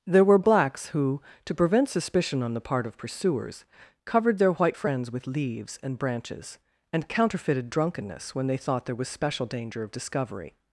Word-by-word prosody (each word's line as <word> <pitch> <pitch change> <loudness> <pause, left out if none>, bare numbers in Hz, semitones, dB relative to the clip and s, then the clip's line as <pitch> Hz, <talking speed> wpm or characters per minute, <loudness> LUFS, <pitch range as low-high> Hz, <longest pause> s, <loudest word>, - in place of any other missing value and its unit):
There 190 +1 +8
were 200 0 +9
blacks 190 -8 +4
who, 140 -3 -1 0.2
to - - -3
prevent 220 +11 +4
suspicion 175 - 0
on 120 -1 -3
the 115 - -4
part 125 0 -2
of 110 - -14
pursuers, 175 +10 -3 0.4
covered 230 -2 +3
their 190 -2 +7
white 170 -1 +2
friends 125 -4 -2
with 125 +1 -7
leaves 130 -6 -5
and 130 -2 -6
branches, 120 -3 -6 0.3
and 165 -2 -2
counterfeited 180 - +1
drunkenness 155 - -3
when 130 0 -2
they 130 0 0
thought 130 -2 -2
there 125 - -4
was 130 +2 -5
special 145 -4 -2
danger 115 -1 -7
of 105 - -9
discovery. 130 0 -6
135 Hz, 180 wpm, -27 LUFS, 125-175 Hz, 0.4 s, were